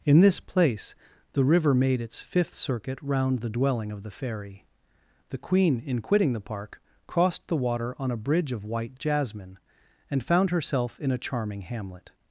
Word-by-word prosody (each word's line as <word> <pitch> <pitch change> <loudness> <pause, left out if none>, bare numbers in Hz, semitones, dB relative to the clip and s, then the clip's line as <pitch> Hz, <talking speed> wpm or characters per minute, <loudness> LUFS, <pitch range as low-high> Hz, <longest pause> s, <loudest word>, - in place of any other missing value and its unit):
In 150 +3 +9
this 195 -2 +7
place, 155 - +1 0.4
the 135 - +3
river 155 +1 +5
made 130 -1 +3
its 115 0 -7
fifth 180 -2 -1
circuit 130 -1 -3
round 130 -2 0
the 115 +1 -4
dwelling 120 -2 0
of 100 -1 -9
the 110 - -9
Fairy. 100 -4 -8 0.6
The 130 - -5
Queen, 170 -3 +2
in 125 -4 -2
quitting 200 - +3
the 110 - -5
park, 105 0 -9 0.3
crossed 175 0 +1
the 170 - 0
water 120 -3 -1
on 130 -2 -1
a 120 - -2
bridge 145 +6 0
of 110 -4 -5
white 115 +3 -5
jasmine, 110 -11 -3 0.5
and 135 -3 -1
found 180 +7 +3
herself 140 -8 -1
in 135 - 0
a 130 - 0
charming 110 -6 -4
hamlet. 95 -3 -9
130 Hz, 180 wpm, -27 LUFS, 110-145 Hz, 0.6 s, In